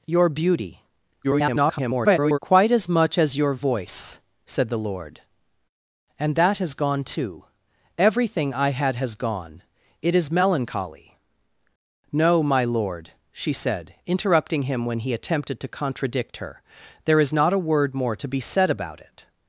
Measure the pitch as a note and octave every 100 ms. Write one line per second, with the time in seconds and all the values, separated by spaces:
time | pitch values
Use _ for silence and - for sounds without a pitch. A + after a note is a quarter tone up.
0 | - E3+ F3 C#3+ F3 E3 F#2+ - _ _
1 | _ _ C3+ C#3+ D3 B2 C#3 - B2 B2+
2 | D3 E3+ D3 D3 - F#3 A3 A#3 F3 E3
3 | D#3+ - D3+ C#3 D3 C3 C#3 A2+ F2+ -
4 | - - _ _ - - A#2 A2+ G#2+ F#2
5 | D#2 - _ _ _ _ _ _ _ _
6 | _ _ D3+ D3 F3 G3+ F3 - C#3+ C#3
7 | C3+ - A#2 D#2+ _ _ _ _ _ -
8 | G3+ G#3 B3 - C#3+ B2+ C#3 C3 C#3 B2
9 | C3 G#2+ A#2 G2+ E2 E2+ _ _ _ _
10 | E3+ F3 D3 E3+ G3 D#3+ A#2+ G#2+ F2+ D2
11 | _ _ _ _ _ _ _ _ _ _
12 | _ D3 E3 E3+ D3 C3 A#2+ A#2 G2+ F2
13 | E2+ _ _ - - C#3+ B2+ F#2+ E2 -
14 | - F3+ G3+ E3 - D3+ C3 B2 A#2+ A#2
15 | A#2 A#2 - D#3+ C#3+ B2+ B2+ - C#3 -
16 | B2+ B2+ - - E2+ - _ - - _
17 | - D#3 C#3+ D3+ D#3 G3 D#3+ D#3 C#3+ C3
18 | B2+ G#2+ C3+ C3+ - G3 F#3 A2+ E2 D#2
19 | - - _ _